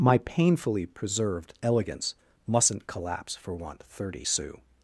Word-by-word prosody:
My 125 -2 +8
painfully 135 - +2
preserved 100 -2 -3
elegance 120 -3 0 0.3
mustn't 110 -3 +5
collapse 90 0 -6
for 95 - -9
want 85 -4 -11
thirty 95 -2 -9
sous. - - 0
105 Hz, 125 wpm, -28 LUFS, 90-120 Hz, 0.3 s, My